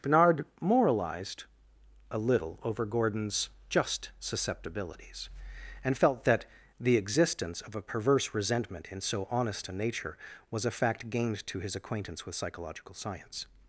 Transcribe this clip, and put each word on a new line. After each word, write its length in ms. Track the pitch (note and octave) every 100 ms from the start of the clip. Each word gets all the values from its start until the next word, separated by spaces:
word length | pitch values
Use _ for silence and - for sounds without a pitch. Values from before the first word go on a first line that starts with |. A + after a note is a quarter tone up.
Bernard 460 | C3+ D#3 F3 D#3+ - _
moralized 840 | E3+ B3 G3+ A2 E2+ E2+ F#2+ - - _ - _ - - -
a 80 | A2+
little 420 | A2+ B2 E2 -
over 220 | A#2 G#2+
Gordon's 640 | A2 A#2 A2+ G#2+ G#2+ - - - -
"just 400 | F3 - - - -
susceptibilities," 1080 | - G#2 - F2+ E2 F#2 F2+ - - - - - - - - -
and 120 | C3
felt 300 | C3+ D#3 A#2+
that 220 | - A2+ - - _ _
the 160 | B2 A#2
existence 640 | G2 G#2+ E3 - E2+ E2+
of 160 | - G#2
a 60 |
perverse 520 | - A#2 A2 C3+ -
resentment 540 | A2 G2 A#2 A2 E2+ -
in 100 | F#2+
so 260 | - G2+ G2
honest 380 | A#2+ A#2 G2+ -
a 60 |
nature 440 | F#2 A2+ - - - - - _
was 140 | A2+
a 80 | A2
fact 380 | - A#2+ A2+ A#2
gained 360 | A#2+ A#2 G#2 -
to 120 | F#2+
his 160 | F#2+ F#2+
acquaintance 500 | - A2 F#2 E2 -
with 100 | -
psychological 600 | F2 - E2 D2+ - F#2+
science. 520 | A2 F2+ - - - -